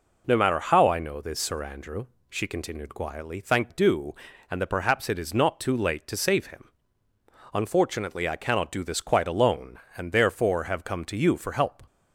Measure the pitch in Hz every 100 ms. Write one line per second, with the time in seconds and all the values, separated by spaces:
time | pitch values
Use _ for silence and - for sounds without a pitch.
0 | _ _ - 120 101 80 - 175 123 85
1 | 78 73 80 76 - 80 71 71 69 82
2 | 131 _ _ - 196 85 80 78 73 -
3 | 80 73 80 90 - 120 117 - 196 85
4 | 71 - - - _ 92 92 95 95 139
5 | - 90 80 110 147 - - 127 95 76
6 | - 107 - 196 - - - _ _ _
7 | _ _ _ _ - 104 107 180 180 -
8 | 95 85 87 78 - 113 82 98 87 80
9 | - 110 85 87 123 71 64 62 _ -
10 | 90 110 110 - 110 87 82 92 - 92
11 | 85 104 165 90 - 95 143 _ - _
12 | _